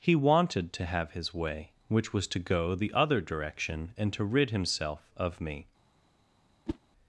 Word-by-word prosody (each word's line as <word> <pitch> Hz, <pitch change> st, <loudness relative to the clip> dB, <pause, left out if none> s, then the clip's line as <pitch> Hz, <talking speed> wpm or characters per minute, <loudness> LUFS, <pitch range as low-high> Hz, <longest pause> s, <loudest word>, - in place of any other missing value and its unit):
He 175 Hz, -, +7 dB
wanted 145 Hz, -, +4 dB
to 90 Hz, -, -4 dB
have 85 Hz, -2 st, -2 dB
his 85 Hz, -2 st, -4 dB
way, 80 Hz, -2 st, -5 dB
which 110 Hz, 0 st, +1 dB
was 100 Hz, -2 st, 0 dB
to 95 Hz, -, -1 dB
go 90 Hz, -1 st, +1 dB
the 105 Hz, +3 st, -1 dB
other 150 Hz, -3 st, +4 dB
direction, 80 Hz, +2 st, -5 dB
and 105 Hz, -2 st, -1 dB
to 105 Hz, 0 st, -1 dB
rid 140 Hz, +7 st, +4 dB
himself 80 Hz, -7 st, -1 dB
of 90 Hz, -1 st, -3 dB
me. 75 Hz, -3 st, -7 dB
90 Hz, 160 wpm, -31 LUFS, 80-110 Hz, -, He